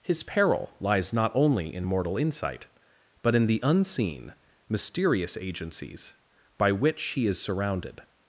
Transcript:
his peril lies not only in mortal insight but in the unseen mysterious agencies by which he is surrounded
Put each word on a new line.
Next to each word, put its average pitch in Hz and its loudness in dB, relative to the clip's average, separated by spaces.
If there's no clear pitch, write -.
his - -2
peril 190 0
lies 98 2
not 113 2
only 120 2
in 90 -6
mortal 92 0
insight 113 -4
but 117 4
in 117 6
the 113 2
unseen 120 0
mysterious 113 0
agencies - -10
by 101 4
which 127 0
he 123 0
is 95 2
surrounded 98 -4